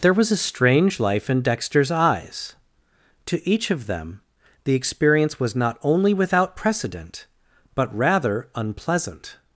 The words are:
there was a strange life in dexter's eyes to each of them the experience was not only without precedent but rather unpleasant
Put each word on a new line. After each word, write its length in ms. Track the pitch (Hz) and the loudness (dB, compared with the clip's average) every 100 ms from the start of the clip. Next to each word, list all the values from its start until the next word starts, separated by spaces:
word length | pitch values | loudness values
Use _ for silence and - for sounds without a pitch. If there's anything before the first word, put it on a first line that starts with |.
there 120 | 180 | 4
was 180 | 190 214 | 2 2
a 60 | 214 | 0
strange 600 | - - 123 135 190 - | -2 2 4 4 2 0
life 300 | 104 104 - | 0 0 0
in 120 | 131 | 0
dexter's 500 | 127 117 - 147 139 | 0 -4 0 0 2
eyes 640 | 165 165 98 - - - - _ _ _ _ _ _ - | 2 0 0 -6 -16 -16 -18 _ _ _ _ _ _ -6
to 200 | 170 185 | -4 0
each 220 | 220 - | -2 0
of 160 | 165 | -4
them 360 | 104 85 80 98 _ _ _ _ | -4 -6 -6 -16 _ _ _ _
the 100 | - | -2
experience 640 | 131 131 - 151 151 151 - | -2 -2 2 4 4 0 -2
was 160 | 123 | -2
not 240 | 117 120 - | 0 -2 0
only 300 | 143 165 202 | 0 2 2
without 440 | 196 185 180 185 | 2 2 2 0
precedent 720 | - 220 214 - - 82 - - _ _ _ _ | -2 -4 -2 -6 -10 -14 -18 -20 _ _ _ _
but 200 | - 120 | -4 -4
rather 540 | 107 139 190 127 104 - | 0 2 2 0 -2 -6
unpleasant 840 | - 110 104 - 170 - 78 - - _ | -6 -6 -6 -4 -4 -4 -12 -20 -20 _